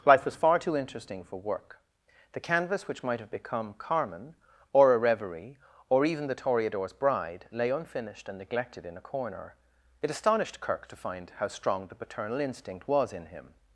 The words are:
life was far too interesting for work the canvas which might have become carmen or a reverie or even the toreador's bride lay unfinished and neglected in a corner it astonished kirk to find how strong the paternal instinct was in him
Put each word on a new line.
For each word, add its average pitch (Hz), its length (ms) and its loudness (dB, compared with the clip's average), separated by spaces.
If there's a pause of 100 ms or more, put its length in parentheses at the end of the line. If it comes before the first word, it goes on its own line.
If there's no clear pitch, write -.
life 139 220 10
was 131 100 -4
far 165 220 4
too 165 180 -2
interesting 110 480 -8
for 92 160 -12
work - 380 -6 (560)
the 135 60 -8
canvas 175 480 -2
which - 160 -8
might 120 160 -2
have 107 100 -14
become 110 480 -6
carmen 135 560 -4 (400)
or 135 220 10
a - 20 2
reverie 110 640 0 (300)
or 135 180 6
even 151 180 -2
the 135 80 -4
toreador's 110 580 -2
bride 90 600 -2
lay 120 180 -2
unfinished 131 580 -8
and 98 120 -10
neglected 120 440 -6
in 87 140 -12
a - 100 -18
corner 95 500 -10 (440)
it 139 80 -2
astonished 214 500 0
kirk - 280 -6
to - 80 -16
find 90 420 -10
how 101 120 -2
strong 95 360 -4
the 101 100 -18
paternal 113 440 -8
instinct 117 480 -8
was 131 260 0
in 85 140 -12
him 71 260 -16 (220)